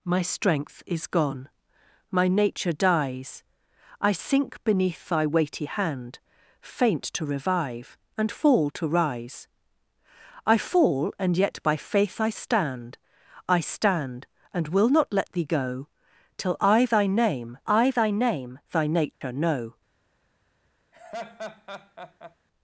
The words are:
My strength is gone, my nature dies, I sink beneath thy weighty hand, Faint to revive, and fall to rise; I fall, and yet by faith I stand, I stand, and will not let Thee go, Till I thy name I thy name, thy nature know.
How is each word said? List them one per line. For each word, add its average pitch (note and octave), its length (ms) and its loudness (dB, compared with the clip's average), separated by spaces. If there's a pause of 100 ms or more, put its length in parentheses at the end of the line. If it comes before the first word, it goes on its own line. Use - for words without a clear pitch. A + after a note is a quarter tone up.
My F3 200 0
strength - 640 -2
is E3 180 -4
gone, C#3 420 -2 (600)
my F#3 180 2
nature F#3 440 0
dies, D3+ 720 -2 (580)
I G#3 120 2
sink - 500 -2
beneath F#3 460 0
thy D#3 180 2
weighty D#3 380 0
hand, C#3 520 -4 (420)
Faint - 440 0
to - 220 -6
revive, C#3+ 720 -4 (200)
and A3 140 0
fall F#3 420 4
to - 160 -4
rise; C#3 600 -2 (1000)
I A3+ 100 6
fall, G#3 600 2
and F3+ 180 0
yet - 260 0
by D#3 140 2
faith G3+ 420 0
I A3 120 0
stand, C3 680 -2 (500)
I F3+ 140 2
stand, C3+ 680 -2 (280)
and E3 140 -2
will G3 200 4
not C#4+ 240 2
let G3 220 -2
Thee E3+ 120 0
go, C3 420 -2 (500)
Till - 220 -2
I A3 260 4
thy G#3+ 200 2
name E3 600 0
I A3+ 240 2
thy A3 180 0
name, E3 500 -2 (120)
thy D#3 140 2
nature D3+ 460 -2
know. C3 440 -2 (3000)